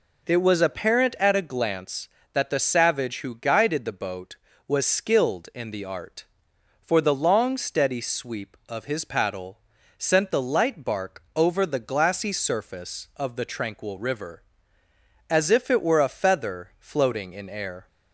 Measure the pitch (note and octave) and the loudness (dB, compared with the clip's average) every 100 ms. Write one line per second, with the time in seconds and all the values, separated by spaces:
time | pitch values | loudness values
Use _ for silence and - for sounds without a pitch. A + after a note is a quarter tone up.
0 | _ _ - F3 F#3 F3 D#3+ - G#3+ A#3+ | _ _ 0 2 4 4 2 2 0 2
1 | B3+ - G3 G3 D#3+ B2+ A2+ F#2+ F#2 - | 0 2 2 2 -2 -4 -2 -4 -8 -14
2 | - _ _ C#3 C#3 C#3 - E3+ E3+ C#3 | -14 _ _ -4 -2 -2 0 4 4 2
3 | B2+ - C3 A#2 C#3+ F3 A3+ D3+ A2+ G2 | -4 -4 -8 -4 0 2 2 0 -4 -6
4 | F#2+ F#2 F#2 - _ _ - C#3+ C3+ - | -8 -8 -10 -20 _ _ -2 0 0 -4
5 | - A3+ D3 F#2 - B2 A2+ G#2 F#2+ F#2 | 2 2 2 -2 -12 -12 -10 -8 -8 -8
6 | E2+ - - _ _ _ _ _ _ E3 | -10 -18 -20 _ _ _ _ _ _ 2
7 | D3 C3+ D#3+ G#3 B3 C4 - - C#3 B2 | 4 2 4 4 2 -2 -4 0 0 -2
8 | - - A#2+ A2 G2 _ _ A2+ C3 D#3 | -6 -8 -8 -8 -10 _ _ -12 -6 -8
9 | - C3+ G#2+ F#2+ F#2 G2 _ _ _ _ | -4 -2 -2 -4 -12 -14 _ _ _ _
10 | - F#3 G3+ D3+ B2+ D3+ B3+ G3 B2+ G2+ | 2 2 2 -2 2 2 0 -2 -4 -4
11 | F#2+ - _ - E3+ F3 F#3 C3+ A2 C3+ | -6 -14 _ 2 2 4 0 -2 -2 2
12 | E3 F#3 G#3+ F#3+ - A#2 - F2+ F2+ - | 2 0 -4 -4 -2 -4 -4 -12 -10 -12
13 | - - C3+ A#2+ A#2 - A#2 G2+ G#2+ F#2+ | -14 -8 -6 -6 -8 -4 -6 -6 -10 -6
14 | A#2+ A#2 F2+ E2 _ _ _ _ _ _ | -4 -4 -8 -12 _ _ _ _ _ _
15 | _ _ _ D#3+ D#3 A#3+ - B3 E3 D#3+ | _ _ _ 0 4 2 4 0 4 4
16 | C3+ - F#3+ F3+ A2+ F2+ F2 _ - D3 | 2 2 2 2 -2 -8 -14 _ -6 2
17 | C3+ G#2+ F#2 F#2 G2 G#2 G2 F2+ _ _ | 2 2 -8 -12 -12 -8 -8 -10 _ _
18 | _ | _